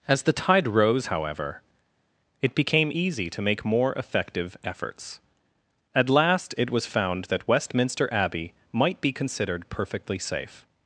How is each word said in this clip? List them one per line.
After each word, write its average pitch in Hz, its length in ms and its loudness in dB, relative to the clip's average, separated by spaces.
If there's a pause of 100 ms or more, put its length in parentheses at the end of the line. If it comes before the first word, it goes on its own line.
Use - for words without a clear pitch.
As 139 160 2
the 156 100 4
tide 185 340 2
rose, 110 400 2
however, 76 540 -4 (800)
it 131 140 0
became 156 380 2
easy 151 380 -2
to 104 120 -6
make 104 220 0
more 120 300 2
effective - 720 -4
efforts. - 560 -10 (760)
At 127 160 4
last 165 480 4
it 120 120 0
was 120 140 0
found 92 400 0
that - 240 -2
Westminster 127 640 0
Abbey 87 400 -2 (200)
might 151 280 0
be 135 120 0
considered 92 560 -4
perfectly - 500 -4
safe. - 480 -8 (180)